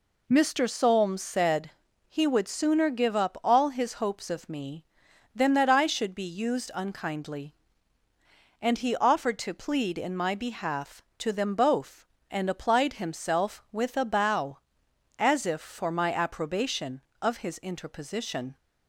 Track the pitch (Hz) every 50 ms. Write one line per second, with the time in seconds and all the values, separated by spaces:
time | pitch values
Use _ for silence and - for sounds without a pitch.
0 | _ _ _ _ _ _ 247 294 311 - - - 254 226 - - - 240 226 220
1 | 214 196 190 190 - - - 196 175 170 156 156 160 156 _ _ _ _ _ _
2 | _ _ _ 311 311 302 254 220 190 - - - 311 302 311 311 320 311 254 226
3 | 247 233 208 214 196 185 - - - 208 233 262 285 294 262 247 247 233 - -
4 | 226 202 202 - - - 202 - - - 156 147 139 139 147 160 _ _ _ _
5 | _ _ _ _ _ _ _ 214 262 277 277 277 269 262 262 269 302 311 - -
6 | 233 190 185 - 190 175 165 185 220 233 247 254 - - - 180 185 196 190 -
7 | - 160 151 151 147 151 151 143 143 151 _ _ _ _ _ _ _ _ _ _
8 | _ _ _ _ _ _ _ _ _ _ _ _ - 233 240 - 240 254 220 -
9 | - 240 285 - - 247 220 - - 202 175 - - - 294 285 233 185 170 165
10 | - 180 185 185 180 185 202 202 240 247 220 - - 160 147 139 143 - - -
11 | _ _ _ _ - 226 202 202 202 208 196 185 240 294 277 151 135 - - -
12 | - _ _ _ _ _ - 196 190 190 185 - - - 226 247 277 285 - -
13 | 196 165 156 - - - 160 170 190 208 - - _ _ - 214 233 247 - 240
14 | 233 220 214 202 208 214 214 180 143 139 139 _ _ _ _ _ _ _ _ _
15 | _ _ _ - - 254 302 269 - 190 156 156 - - - - 190 170 165 175
16 | 175 175 - - 170 165 - - 165 151 180 190 254 262 - - 156 131 131 135
17 | _ _ _ _ - 220 240 - - 175 160 - - 185 180 156 - 156 - -
18 | 147 - - 220 226 - - 139 123 131 139 _ _ _ _ _ _